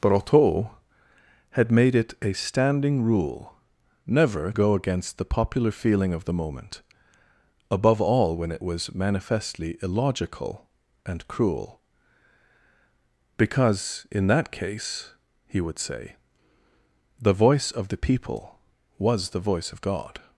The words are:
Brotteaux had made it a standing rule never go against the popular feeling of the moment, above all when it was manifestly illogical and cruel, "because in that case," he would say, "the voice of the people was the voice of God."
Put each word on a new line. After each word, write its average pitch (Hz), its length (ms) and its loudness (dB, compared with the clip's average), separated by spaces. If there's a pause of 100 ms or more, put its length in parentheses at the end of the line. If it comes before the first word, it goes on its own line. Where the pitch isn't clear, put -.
Brotteaux 101 680 4 (800)
had 117 200 0
made 120 220 6
it 117 300 0
a 101 100 -2
standing 139 680 0
rule 92 520 0 (520)
never 104 440 0
go 104 220 4
against 90 440 -2
the - 80 -4
popular 113 460 0
feeling 98 420 2
of 80 100 -6
the 95 80 -4
moment, 78 480 -6 (920)
above 107 300 4
all 98 360 2
when 85 140 -4
it 82 120 -8
was 85 320 -6
manifestly 95 880 -2
illogical 95 840 -4 (380)
and 85 240 -8
cruel, 78 520 -2 (1600)
"because 110 760 0
in 95 180 0
that 139 240 2
case," - 600 -10 (340)
he 98 140 -2
would 82 180 -4
say, - 380 -10 (1040)
"the 104 140 4
voice 123 360 4
of 98 200 -8
the - 80 -4
people - 600 -2 (400)
was 101 320 0
the 90 140 -6
voice 92 260 -2
of - 120 -18
God." 95 360 -6 (200)